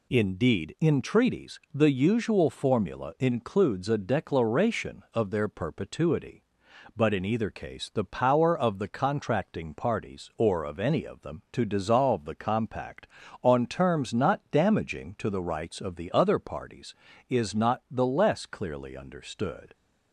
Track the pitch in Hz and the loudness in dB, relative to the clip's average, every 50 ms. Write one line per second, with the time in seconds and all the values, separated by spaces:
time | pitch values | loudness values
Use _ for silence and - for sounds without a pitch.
0 | _ _ 139 120 107 95 92 92 120 127 117 87 78 76 - _ 165 156 151 135 | _ _ 2 2 2 2 0 2 4 4 4 2 -2 -6 -4 _ 2 4 4 2
1 | - - - 214 254 233 - 67 65 - - - _ _ - 139 151 151 139 123 | 0 2 2 2 2 2 -2 -4 -10 -16 -20 -20 _ _ 0 4 4 4 4 4
2 | 135 175 220 240 208 - 220 196 165 135 - - - 135 127 120 101 71 65 67 | 4 4 4 2 0 2 2 2 2 2 0 0 0 2 2 2 2 -2 -4 -8
3 | 69 76 85 _ 131 131 123 117 _ - - 196 196 139 101 92 90 104 113 107 | -10 -12 -4 _ 0 0 0 0 _ -2 2 2 4 4 2 -2 0 0 -2 -2
4 | 95 90 127 156 - - 143 131 120 110 113 147 208 233 - - - - - - | 0 0 -2 -2 0 0 2 2 2 4 2 2 2 2 0 -2 -8 -8 -12 -14
5 | - _ _ 117 110 95 101 104 107 95 _ - 90 80 - - 98 - - - | -20 _ _ -2 -2 0 0 -2 -2 -2 _ -6 -8 -8 -6 -8 -10 -10 -4 -2
6 | 160 175 131 92 - - - - _ _ _ _ _ _ - - - - _ 110 | 0 0 0 -2 -4 -10 -18 -20 _ _ _ _ _ _ -20 -20 -20 -18 _ 0
7 | 110 107 104 95 90 98 120 113 110 90 _ - - 65 65 65 - - _ 113 | 2 2 2 0 0 -2 -2 -2 -2 -4 _ -10 -14 -14 -12 -14 -14 -6 _ -4
8 | 98 - - - 127 131 143 156 165 165 170 - 131 117 101 95 104 95 - - | -4 -4 -4 0 2 2 4 4 4 2 2 2 0 -2 0 -2 -8 -8 -4 -2
9 | 135 135 147 143 - - 120 98 87 _ - 87 82 80 76 - - 120 113 95 | -2 -2 -2 -2 -2 -2 -2 -2 -2 _ -10 -10 -10 -10 -10 -4 -2 -2 -2 -2
10 | 71 64 67 69 - - _ - 117 107 92 82 76 73 76 80 101 131 165 117 | -4 -10 -16 -18 -20 -20 _ 2 2 2 2 2 -4 -6 -6 -2 -2 0 0 -2
11 | 69 58 64 - - 73 73 - _ _ - 127 120 98 101 101 92 92 113 123 | -4 -8 -16 -14 -14 -14 -14 -14 _ _ -4 -2 -2 0 -2 -2 2 4 4 4
12 | 139 135 113 85 73 80 78 _ - 110 107 113 113 - - 85 - 117 - - | 4 2 0 -2 -4 -10 -12 _ -2 -2 0 0 -2 -4 -6 -12 -12 -12 -16 -18
13 | - _ _ - - - - - - 123 123 123 120 - - - 180 185 170 156 | -20 _ _ -20 -20 -20 -20 2 4 4 6 6 2 -2 0 0 2 2 2 0
14 | 127 - 117 117 135 165 214 - _ _ - 143 170 208 220 135 80 - - 67 | -2 -2 0 2 2 2 2 0 _ _ 2 2 4 4 2 2 0 -4 -8 -10
15 | 65 78 101 - - 110 98 95 87 85 82 78 82 82 - - - 98 87 85 | -10 -12 -12 -6 -4 -4 -2 -2 -2 -2 -4 -4 -6 -8 -10 -8 -8 -8 -8 -8
16 | 85 87 - 127 180 196 180 110 _ - - 71 64 - - - 67 - - _ | -10 0 2 2 2 2 0 -2 _ -8 -10 -10 -10 -14 -18 -18 -18 -20 -20 _
17 | _ - - - _ _ 127 120 113 95 104 107 113 117 131 - _ _ 131 123 | _ -20 -20 -20 _ _ -2 0 0 0 0 2 2 2 2 0 _ _ -2 0
18 | 127 127 131 156 208 208 123 - - _ - - - 85 73 69 67 67 65 65 | 0 2 2 4 2 2 2 0 -8 _ -10 -8 -6 -6 -6 -8 -10 -12 -12 -14
19 | 69 65 71 65 - - - - 107 85 - - - - - _ _ _ _ _ | -14 -14 -16 -16 -16 -18 -8 -6 -6 -6 -6 -10 -16 -20 -20 _ _ _ _ _
20 | _ _ | _ _